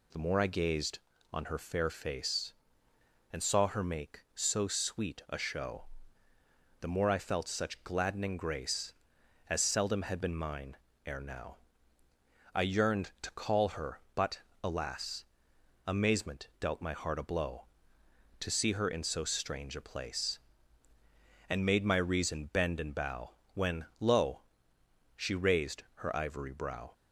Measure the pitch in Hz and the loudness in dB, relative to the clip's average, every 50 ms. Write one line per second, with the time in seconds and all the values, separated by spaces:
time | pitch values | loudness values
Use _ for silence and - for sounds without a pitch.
0 | _ _ - 80 78 85 95 98 101 95 92 95 85 82 80 78 78 - - - | _ _ -8 -4 0 2 4 4 4 4 2 2 2 2 2 2 0 -2 -6 -8
1 | _ _ _ _ _ _ - 82 76 - 80 76 - - - 87 82 80 - - | _ _ _ _ _ _ -6 -6 -4 -4 -6 -6 -6 -4 0 0 0 0 -2 -4
2 | - 80 69 64 - - - - - - - _ _ _ _ _ _ _ _ _ | -6 -6 -6 -4 -4 -2 -2 -2 -4 -6 -14 _ _ _ _ _ _ _ _ _
3 | _ _ _ _ _ _ - 85 - - - 101 101 98 - 110 95 87 82 78 | _ _ _ _ _ _ -6 -2 0 4 6 6 6 6 2 -2 -2 0 -2 -4
4 | 71 - - - _ _ _ - - - - 107 101 98 - - - - - - | -4 -8 -14 -20 _ _ _ -2 -2 0 2 2 0 0 0 -2 -2 -4 -2 -2
5 | 110 87 - - - - - - - - - - 67 64 58 - - - - - | -4 -4 -4 -10 -10 -8 -6 -4 -4 -4 -4 -4 -4 -4 -6 -8 -10 -12 -12 -12
6 | - - _ _ _ _ _ _ _ _ _ _ _ _ _ _ - 87 87 95 | -12 -16 _ _ _ _ _ _ _ _ _ _ _ _ _ _ -6 0 2 4
7 | 101 104 98 90 - - 101 87 82 - - - 87 - - - - - 90 90 | 4 4 4 2 2 0 -2 -2 0 -4 -4 -4 -4 -4 -6 -12 -8 -4 0 0
8 | 90 95 101 101 101 98 92 85 90 80 76 67 64 - - - - - - _ | 0 0 0 -2 -2 -2 -2 -2 -2 -2 -2 -2 -2 -4 -4 -4 -4 -10 -14 _
9 | _ _ _ _ _ _ _ _ _ - 82 - - - - 107 101 98 107 101 | _ _ _ _ _ _ _ _ _ -2 0 2 2 2 4 2 4 4 2 0
10 | 95 - 95 87 87 87 82 82 80 76 73 69 69 67 80 - _ _ _ _ | 0 -2 -2 -2 0 -2 0 -2 -2 -4 -4 -6 -8 -12 -14 -18 _ _ _ _
11 | _ 73 71 67 69 69 65 64 60 - - _ _ _ _ _ _ _ _ _ | _ -8 -8 -6 -8 -10 -10 -10 -12 -14 -16 _ _ _ _ _ _ _ _ _
12 | _ _ _ _ _ _ _ _ - - _ - 92 95 95 104 107 110 107 101 | _ _ _ _ _ _ _ _ -20 -4 _ 2 2 4 6 6 6 6 4 2
13 | 90 - - _ - - - - - - 107 104 107 95 - - 78 69 - - | 0 -2 -6 _ -12 -10 -10 -6 0 2 4 4 4 4 2 -4 -6 -6 -6 -10
14 | _ _ _ - 95 - - - - _ _ _ - 92 82 85 78 71 - - | _ _ _ 2 2 2 0 -10 -16 _ _ _ -2 0 0 0 -2 -2 -4 -6
15 | - - - - - _ _ _ _ _ _ _ _ _ _ _ _ 95 92 101 | -8 -8 -8 -10 -10 _ _ _ _ _ _ _ _ _ _ _ _ -2 2 4
16 | 104 107 110 101 - 80 71 - - - _ _ - 85 76 - 87 82 73 - | 4 4 4 2 0 -6 -10 -12 -14 -18 _ _ -2 -2 -2 -2 -4 -6 -6 -4
17 | - 82 76 76 73 - 85 82 76 65 62 - - _ _ _ _ - - _ | -2 -2 -2 -2 -2 -2 0 0 0 -2 -4 -10 -14 _ _ _ _ -20 -20 _
18 | - - _ _ _ - - - - - - - - 110 98 101 104 95 - 82 | -20 -20 _ _ _ -20 -14 -10 -6 -4 -2 0 2 0 2 2 0 0 0 -2
19 | 80 - - 85 78 - - - - - - 67 71 67 69 73 - - - 69 | -4 -4 -2 -2 -2 -2 -2 -4 -4 -4 -6 -6 -6 -8 -8 -10 -10 -8 -8 -8
20 | 65 65 - - - - - - - - _ _ _ _ - _ _ _ - _ | -8 -6 -4 -4 -2 -2 -4 -6 -12 -20 _ _ _ _ -20 _ _ _ -20 _
21 | _ _ _ - - - - - - - 90 98 95 95 98 101 98 104 95 92 | _ _ _ -20 -20 -20 -20 -20 -6 -2 0 2 4 4 4 4 6 4 4 4
22 | 90 90 92 90 87 - 85 78 76 73 - 98 90 87 85 80 78 76 71 73 | 4 4 2 2 2 0 -2 -4 -6 -2 0 2 2 2 0 -2 -4 -4 -2 -4
23 | 71 69 64 60 62 - - _ _ _ _ 98 95 90 85 82 80 - _ _ | -4 -4 -4 -6 -10 -12 -16 _ _ _ _ 0 0 0 0 -2 -8 -12 _ _
24 | 110 113 120 113 80 67 65 - _ _ _ _ _ _ _ _ _ _ _ _ | 2 4 6 6 4 2 -2 -8 _ _ _ _ _ _ _ _ _ _ _ _
25 | _ _ _ - - - 98 90 90 95 92 82 73 67 - - - _ _ - | _ _ _ -8 -4 -2 -2 2 4 6 6 4 2 -2 -6 -10 -14 _ _ -6
26 | - 87 - 76 78 76 73 71 69 65 67 73 76 69 64 58 58 60 - _ | -4 -2 -2 -2 -2 -4 -4 -6 -8 -8 -8 -6 -6 -6 -6 -8 -12 -14 -18 _
27 | _ _ | _ _